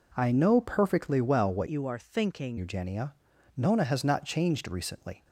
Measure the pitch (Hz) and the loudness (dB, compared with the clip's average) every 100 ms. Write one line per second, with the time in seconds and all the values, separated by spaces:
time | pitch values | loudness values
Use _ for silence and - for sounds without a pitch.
0 | _ - 123 123 180 240 240 - 196 175 | _ -2 2 4 6 4 2 2 2 2
1 | - 139 120 135 98 92 92 147 135 120 | 0 0 4 4 2 0 -2 -4 -4 -8
2 | - 233 208 - 131 117 92 98 90 98 | -6 -2 -2 -4 -8 -6 -6 -6 -4 -4
3 | 143 _ _ _ _ - 151 226 131 135 | -6 _ _ _ _ -2 0 2 0 0
4 | 139 143 - 156 175 147 - 90 - - | 0 -2 -2 -2 0 0 -4 -6 -8 -10
5 | - - _ | -14 -14 _